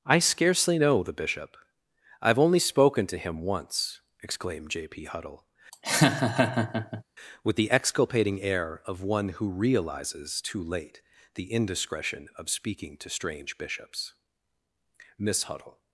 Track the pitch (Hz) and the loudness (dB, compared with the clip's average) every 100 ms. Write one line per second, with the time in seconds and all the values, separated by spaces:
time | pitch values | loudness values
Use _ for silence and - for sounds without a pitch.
0 | - 160 - - 165 185 - 170 147 120 | 4 4 4 4 4 4 2 4 4 4
1 | 85 78 78 - 76 - _ _ _ _ | 0 -4 -4 -4 -10 -18 _ _ _ _
2 | _ - 117 117 160 180 - - 139 131 | _ 0 2 6 6 4 2 6 6 6
3 | 95 90 90 80 90 95 - - - - | -2 -4 -4 -4 -2 -2 -2 -6 -6 -10
4 | _ _ - - 92 78 78 85 78 - | _ _ -10 -6 -6 -8 -6 -8 -8 -12
5 | 78 82 78 71 _ _ - - - - | -10 -10 -10 -16 _ _ -20 -12 -2 4
6 | 143 117 123 - 120 123 113 113 110 113 | 4 4 0 2 2 2 -2 -4 -6 -12
7 | - - - - 110 107 107 131 - - | -14 -20 -20 -4 -2 2 4 4 4 2
8 | 127 120 101 98 98 92 82 80 - 92 | 2 4 2 0 0 0 -2 -8 -10 -6
9 | 95 107 101 87 104 92 113 120 80 69 | -2 0 -2 -2 -4 0 2 2 0 -6
10 | 65 76 71 - - 107 82 90 76 - | -10 -10 -8 -8 -6 -6 -4 -4 -6 -20
11 | _ _ _ - 92 113 107 87 - 78 | _ _ _ -10 -2 0 0 -2 -4 -4
12 | - 71 71 - 82 - - - 76 73 | -6 -6 -14 -12 -6 -6 -6 -8 -10 -14
13 | - - 87 76 65 - - - - - | -10 -6 -6 -8 -12 -10 -8 -10 -10 -12
14 | - _ _ _ _ _ _ _ _ _ | -12 _ _ _ _ _ _ _ _ _
15 | - - 104 95 - 73 - _ _ | -20 -4 -2 -2 -4 -10 -12 _ _